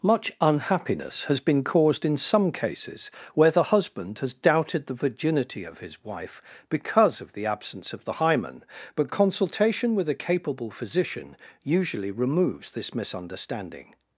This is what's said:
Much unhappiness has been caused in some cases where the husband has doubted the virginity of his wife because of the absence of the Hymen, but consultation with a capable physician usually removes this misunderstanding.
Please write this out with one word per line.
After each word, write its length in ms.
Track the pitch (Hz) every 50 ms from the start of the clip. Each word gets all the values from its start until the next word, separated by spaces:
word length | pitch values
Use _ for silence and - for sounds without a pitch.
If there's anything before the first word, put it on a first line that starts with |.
| -
Much 280 | 190 226 - - - - _
unhappiness 840 | 165 156 151 147 - - 190 175 - - 101 78 - - - - -
has 140 | - 143 131
been 240 | _ 175 147 139 135
caused 400 | - - 170 156 156 151 - -
in 140 | 156 151
some 340 | 143 - - - 214 202 175
cases 600 | - - - 90 - - - - - - - - - - - - -
where 160 | 147 156 160
the 180 | 156 175 160 -
husband 480 | 208 208 185 - _ 104 87 92 113
has 160 | - 135 127 -
doubted 540 | _ - 170 151 160 156 - - 156 147
the 80 | - 135
virginity 680 | 120 - 135 110 - - 156 160 147 123 - - 113 90
of 140 | 80 82
his 260 | - 90 82 78 - _
wife 380 | 104 101 87 87 95 - - _ - - - _ _
because 520 | 165 151 - - - 220 220 180 - -
of 120 | 92 - _
the 120 | 104 104
absence 480 | 107 104 - - - - 98 - - -
of 100 | 104 _
the 100 | - -
Hymen, 520 | - 160 165 160 127 90 65 65 64 - _ - - - - _
but 160 | - 147 131
consultation 840 | - - 202 196 - - 196 170 - - 208 226 214 - - 240 226
with 160 | 202 175 151
a 60 | 139
capable 580 | - - - 180 175 175 156 135 - 120 110
physician 640 | - - 120 98 - 180 165 - - - 69 71 71 _ - - - _ _
usually 500 | 139 160 190 185 - - 104 98 101 98
removes 580 | 110 123 127 147 175 185 143 85 - - -
this 240 | - 120 101 - -
misunderstanding. 1000 | 120 101 - - 92 90 85 92 92 - - 127 110 95 85 73 71 71 - - _ _ _ _